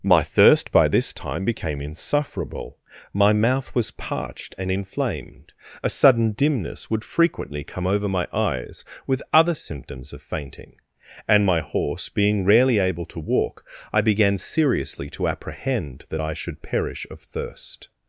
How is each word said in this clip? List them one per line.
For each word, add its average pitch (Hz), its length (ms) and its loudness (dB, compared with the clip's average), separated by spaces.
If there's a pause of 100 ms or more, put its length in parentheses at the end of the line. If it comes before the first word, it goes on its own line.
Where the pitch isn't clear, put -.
"My 87 200 6
thirst 117 480 4
by 80 160 6
this 101 260 0
time 80 320 -4
became 80 340 -2
insufferable; 73 1000 -4 (340)
my 101 200 4
mouth 123 420 0
was 120 160 0
parched - 680 -8
and 92 140 -2
inflamed; 95 840 -6 (300)
a 127 80 0
sudden 117 400 4
dimness 104 580 -2
would 110 140 0
frequently 76 600 -2
come 90 220 -4
over 101 220 0
my 95 260 0
eyes 80 500 -2 (220)
with 131 160 -2 (100)
other 165 220 4
symptoms 67 580 -8
of 73 120 -12
fainting; - 540 -8 (500)
and 104 180 4
my 90 140 4
horse, 80 500 -2
being 104 360 2
rarely 117 340 4
able 87 260 0
to - 140 -10
walk, 85 440 -2 (300)
I 110 80 4
began 101 380 2
seriously 87 720 0
to 87 160 -2
apprehend 78 840 -4
that 78 120 -2
I 78 120 -2
should 78 300 -6
perish 78 480 -2
of 78 100 -12
thirst. - 680 -8 (180)